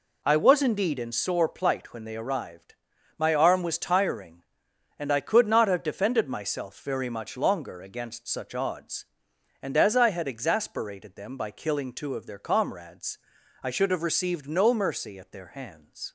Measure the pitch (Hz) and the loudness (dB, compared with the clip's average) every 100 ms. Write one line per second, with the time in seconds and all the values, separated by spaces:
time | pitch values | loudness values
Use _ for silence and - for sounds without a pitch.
0 | _ _ 139 156 208 285 269 202 185 127 | _ _ 0 6 6 6 4 2 0 -2
1 | 117 - - 175 160 - 185 104 - 120 | -4 -4 -2 2 0 2 0 0 -6 -12
2 | 110 110 117 131 92 85 _ _ _ _ | -8 -6 -4 -4 -4 -14 _ _ _ _
3 | _ _ 156 156 165 185 170 - - 185 | _ _ 0 6 6 6 2 -4 0 2
4 | 196 113 90 85 _ _ _ _ _ _ | 2 -2 -8 -18 _ _ _ _ _ _
5 | 147 143 - 220 208 226 214 180 156 - | 0 0 4 4 6 4 4 2 0 0
6 | 202 240 156 113 101 - 98 - 143 135 | 0 0 0 -6 -6 -6 -8 -10 -4 -4
7 | 127 117 110 - 151 196 110 90 98 113 | -2 -4 -8 0 0 0 -4 -12 -10 -8
8 | 120 - - 123 101 123 131 85 - - | -8 -10 -8 -8 -6 -4 -4 -6 -10 -14
9 | - _ _ _ _ _ 139 139 196 240 | -14 _ _ _ _ _ -2 4 4 4
10 | 233 175 143 113 131 208 - - 107 101 | 2 2 -4 -2 0 0 -2 -6 -6 -8
11 | 98 101 104 131 110 - 156 147 131 120 | -12 -12 -12 -8 -8 -4 -2 -2 -4 -6
12 | 147 123 104 101 - 123 175 90 85 90 | -6 -6 -8 -14 0 0 0 -6 -14 -12
13 | - - _ _ _ _ 131 127 190 180 | -12 -12 _ _ _ _ -6 0 0 0
14 | 165 - 180 165 139 165 220 233 190 - | 0 -2 -2 -4 -2 2 4 4 0 -2
15 | 113 95 90 98 90 135 117 80 76 - | -10 -12 -12 -14 -12 -12 -12 -14 -20 -14
16 | - | -12